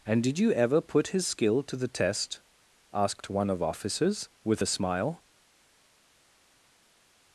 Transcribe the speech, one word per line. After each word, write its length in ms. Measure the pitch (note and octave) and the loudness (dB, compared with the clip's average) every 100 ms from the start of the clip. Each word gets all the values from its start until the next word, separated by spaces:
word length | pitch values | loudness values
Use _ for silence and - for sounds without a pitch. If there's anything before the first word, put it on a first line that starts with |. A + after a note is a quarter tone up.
'And 180 | - A#2 | 0 2
did 160 | B2 D3+ | 2 2
you 120 | A3+ | 2
ever 300 | D#3 A#2+ D3+ | 4 4 2
put 260 | - D3 D3+ | 2 0 2
his 180 | F#3+ F3 | -2 -4
skill 360 | - A2 A#2+ | 0 2 2
to 120 | C#3 | -2
the 120 | C3 B2+ | -6 -6
test?' 540 | - F#2 G2+ - - _ _ _ _ _ | 0 0 0 -8 -10 _ _ _ _ _
asked 360 | G2+ G2+ - - | 0 0 -2 -4
one 200 | G2 G2+ | -2 0
of 120 | F#2 | 0
officers, 680 | E2 - G#2 - E3+ G#3 - _ | -2 -2 -6 0 0 0 -10 _
with 200 | A2 G#2+ | -2 0
a 60 | G2 | 0
smile. 560 | - F#2 F2+ B2 E3 _ _ _ _ _ _ _ _ _ _ _ _ _ _ _ _ _ _ _ _ _ | -2 -2 0 -2 -6 _ _ _ _ _ _ _ _ _ _ _ _ _ _ _ _ _ _ _ _ _